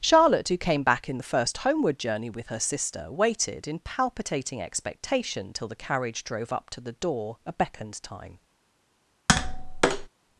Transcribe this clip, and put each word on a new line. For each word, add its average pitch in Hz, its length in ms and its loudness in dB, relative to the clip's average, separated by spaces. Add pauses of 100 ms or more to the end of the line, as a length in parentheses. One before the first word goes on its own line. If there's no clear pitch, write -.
Charlotte, 311 440 8
who 180 100 2
came 151 240 2
back 127 260 6
in 131 100 -4
the - 140 -6
first 123 260 2
homeward 254 420 2
journey 113 320 -2
with 110 160 -10
her 110 120 -6
sister, - 520 -4
waited 208 560 -2
in 151 100 -4
palpitating 175 800 -4
expectation - 960 -4
till - 140 -6
the 110 80 -8
carriage 127 480 -4
drove 117 280 -6
up - 200 -4
to - 100 -12
the 120 120 -10
door 117 520 -4
a 165 80 -8
beckoned - 480 -4
time. 95 380 -14 (2000)